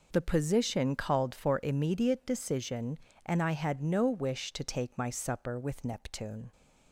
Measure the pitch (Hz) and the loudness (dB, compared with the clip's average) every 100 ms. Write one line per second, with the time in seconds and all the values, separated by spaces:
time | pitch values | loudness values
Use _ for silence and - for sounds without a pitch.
0 | _ 175 - 170 151 214 233 - 131 139 | _ 0 2 2 4 2 2 2 2 0
1 | - 139 131 - 151 135 151 139 156 190 | 2 2 2 0 0 2 2 2 2 2
2 | 240 254 - 254 - 131 - 120 117 156 | 2 2 -2 -4 0 -2 -2 -4 -4 -6
3 | - - - 170 165 156 156 139 151 185 | -12 -16 0 2 2 0 0 0 2 2
4 | 247 208 135 127 - - 135 - 123 - | 2 2 -2 -2 -6 -6 -4 -2 -2 -2
5 | 123 - - 120 127 123 135 135 123 110 | -4 -2 -4 -4 -4 -4 -4 -4 -6 -6
6 | - - 110 107 120 _ _ _ _ | -10 -8 -6 -6 -10 _ _ _ _